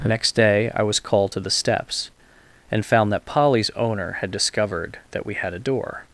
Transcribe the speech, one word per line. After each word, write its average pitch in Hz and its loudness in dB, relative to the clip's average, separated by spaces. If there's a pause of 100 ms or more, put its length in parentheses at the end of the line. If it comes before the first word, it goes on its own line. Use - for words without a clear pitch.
Next 110 0
day 107 4
I 104 2
was 104 0
called 98 2
to - -6
the - -6
steps, - -2 (600)
and 110 0
found 107 4
that 92 -2
Polly's 139 2
owner 101 -2
had 92 -6
discovered 98 -2 (140)
that - -6
we 104 -6
had 92 -6
a 90 -8
door. 127 -4